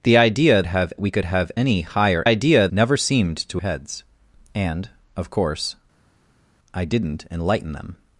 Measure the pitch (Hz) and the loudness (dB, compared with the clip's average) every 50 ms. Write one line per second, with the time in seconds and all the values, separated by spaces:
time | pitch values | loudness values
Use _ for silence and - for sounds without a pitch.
0 | - 123 117 117 117 113 104 123 156 160 117 98 90 85 92 92 90 87 - - | 4 6 6 6 6 4 2 4 4 4 4 4 2 0 0 -2 -2 -2 -4 -4
1 | 98 101 - 107 90 85 95 92 90 85 - - 127 135 110 90 80 - - 104 | -4 -2 -2 -2 -4 0 -2 -2 -2 -2 -2 -2 0 0 0 0 -2 -4 0 0
2 | 104 101 90 82 - 120 117 107 120 156 160 120 98 92 90 101 113 120 143 131 | 2 2 2 2 2 2 2 2 2 4 4 4 4 2 2 0 2 2 0 -2
3 | - - 139 127 98 85 80 - - - - 90 90 98 80 69 69 - - - | 0 0 0 0 0 0 -2 -6 -10 -8 -8 -6 -4 -4 -6 -6 -8 -14 -18 -18
4 | _ _ _ _ _ _ _ - - _ _ 104 98 85 78 85 95 - _ _ | _ _ _ _ _ _ _ -20 -20 _ _ -4 -2 -2 -2 -4 -8 -10 _ _
5 | _ _ _ 95 90 - - 107 92 78 - - - - - _ _ _ _ _ | _ _ _ -10 -10 -4 -2 -2 -2 -2 -2 -6 -8 -10 -12 _ _ _ _ _
6 | _ _ _ _ _ _ _ _ _ _ _ _ _ _ - 92 90 78 98 120 | _ _ _ _ _ _ _ _ _ _ _ _ _ _ -8 -6 -4 -2 -2 -2
7 | 113 78 76 - - - 85 82 85 90 107 - - 80 73 69 - - 92 _ | -2 -4 -6 -8 -10 -10 -8 -4 -2 -2 -2 -2 -4 -8 -12 -10 -12 -16 -16 _
8 | _ _ _ | _ _ _